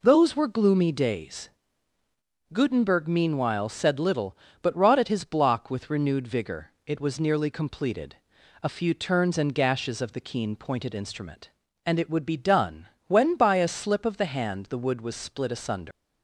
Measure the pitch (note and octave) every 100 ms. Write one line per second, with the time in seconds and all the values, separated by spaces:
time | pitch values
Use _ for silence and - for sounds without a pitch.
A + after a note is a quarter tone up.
0 | A3 D#4 E4+ C#4 D4 A3 G3+ F#3+ E3+ C#3+
1 | B2+ F#2+ D2+ - - _ _ _ _ _
2 | _ _ _ _ _ E3+ C#4 B3 G#3 F3
3 | D#3 E3+ E3 C#3+ A#2+ G#2+ G2+ - D#3 C#3
4 | F3 D3+ G2 - - _ C#3 E3+ G3+ C4+
5 | A#3 G3+ - D#3 C#3 A#2 - B2+ - D3+
6 | C#3+ C#3 B2 B2 G2+ E2 D2+ _ - D3
7 | C#3+ C3+ D#3 D3+ D3+ - D3+ - C3+ G2
8 | C#2 - _ _ _ - D3+ - F3 E3
9 | - F3+ F3+ E3 D3 C3+ C3 C3 - A2+
10 | A#2+ B2 - B2+ A2 G#2+ - B2+ B2 G#2+
11 | G2+ - F2+ - - _ _ _ - E3+
12 | D#3+ D#3+ C#3 D#3 G3 F#3+ F#2 D#2 E2+ _
13 | _ G3+ D4 F4 A3 F#3 E3+ - G#3 G#3
14 | A3+ G3+ F3+ C3 A2 F#2+ F#2+ B2+ B2+ B2
15 | A#2 - - - B2+ A#2 - G2 E2 -
16 | _ _